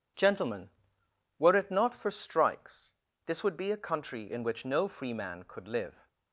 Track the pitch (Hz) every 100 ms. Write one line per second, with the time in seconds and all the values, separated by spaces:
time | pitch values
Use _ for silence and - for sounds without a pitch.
0 | _ - 196 196 151 101 85 _ _ _
1 | _ _ _ _ 156 196 196 190 240 -
2 | 208 - - 160 131 - - - - _
3 | _ _ - 165 202 160 190 208 - 156
4 | - 117 104 120 117 113 131 143 196 -
5 | 131 113 98 87 92 - 95 117 87 -
6 | _ _ _